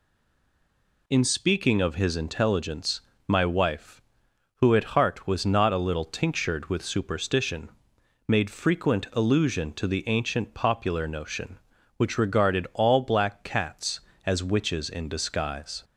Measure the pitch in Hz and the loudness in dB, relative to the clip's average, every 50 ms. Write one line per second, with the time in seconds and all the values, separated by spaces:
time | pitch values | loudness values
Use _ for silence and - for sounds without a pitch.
0 | _ _ _ _ _ _ _ _ _ _ _ _ _ _ _ _ _ _ _ _ | _ _ _ _ _ _ _ _ _ _ _ _ _ _ _ _ _ _ _ _
1 | _ _ 135 131 127 - - - _ 180 202 196 - 135 113 101 92 85 76 85 | _ _ 2 4 4 2 0 0 _ 0 0 2 2 2 4 4 2 2 2 0
2 | 95 90 80 82 80 78 - - 113 110 101 87 78 82 78 82 - - - - | 0 0 0 -2 -4 -6 -2 0 0 2 2 0 -2 -4 -8 -6 -6 -6 -6 -6
3 | _ _ _ _ _ - 101 92 90 87 87 92 92 82 76 - - - - - | _ _ _ _ _ 0 2 2 2 2 2 2 0 0 0 -4 -12 -20 -20 -20
4 | _ _ _ _ _ _ _ _ _ _ _ _ 131 120 117 107 - - - 143 | _ _ _ _ _ _ _ _ _ _ _ _ 4 6 6 4 2 2 2 2
5 | 135 95 - - - - 95 87 - 101 98 104 104 110 95 92 90 92 87 82 | 2 2 0 -4 -4 -4 -2 0 0 2 4 4 4 4 2 0 0 0 0 -2
6 | 80 - - - - 165 156 - - - 82 76 73 - 92 85 - - - 98 | -4 -6 -4 -2 -2 -2 -2 -2 -4 -2 -4 -4 -4 -4 -4 -4 -4 -4 -4 -4
7 | 90 - 82 80 - - - 131 123 - 87 80 78 - - _ _ _ _ _ | -4 -4 -6 -6 -4 -2 -2 -2 -2 -2 -8 -8 -10 -14 -20 _ _ _ _ _
8 | _ _ _ _ _ - 110 107 104 101 - - - 160 175 175 - 151 120 98 | _ _ _ _ _ 2 2 2 2 0 -6 -2 0 0 0 2 0 0 0 0
9 | - - - 120 113 113 131 160 160 131 - 92 80 78 - - - 92 95 95 | -2 -4 -2 0 2 4 4 4 4 2 0 -2 -4 -4 -4 -4 -2 -2 -2 -2
10 | - - 110 117 120 - - 120 101 - _ - - 113 117 - - 95 85 82 | -2 -2 -2 -2 -2 -2 -4 -4 -4 -4 _ -2 0 0 0 0 -2 -4 -2 -2
11 | 80 78 78 76 76 - - - - - 92 - _ _ _ _ _ _ _ _ | -4 -4 -6 -8 -8 -8 -10 -10 -10 -12 -14 -20 _ _ _ _ _ _ _ _
12 | 117 107 - - 113 98 98 110 101 98 92 92 85 - _ - 110 117 127 135 | -2 -2 2 0 0 2 4 4 4 4 2 0 -2 -4 _ 2 4 4 4 4
13 | 131 - 113 104 101 101 - _ _ - - 113 87 73 - _ - - - - | 4 2 2 2 2 0 -4 _ _ -4 -4 -2 -4 -4 -8 _ -8 -8 -8 -8
14 | _ _ _ _ _ 98 95 90 92 90 104 107 - - 87 80 73 - - 87 | _ _ _ _ _ -2 -2 -2 0 0 0 0 0 -2 -4 -4 -6 -6 -8 -8
15 | 82 73 76 78 - - - 85 76 73 69 71 73 - - - - _ _ | -8 -6 -6 -6 -6 -4 -4 -4 -4 -4 -6 -10 -12 -12 -14 -14 -16 _ _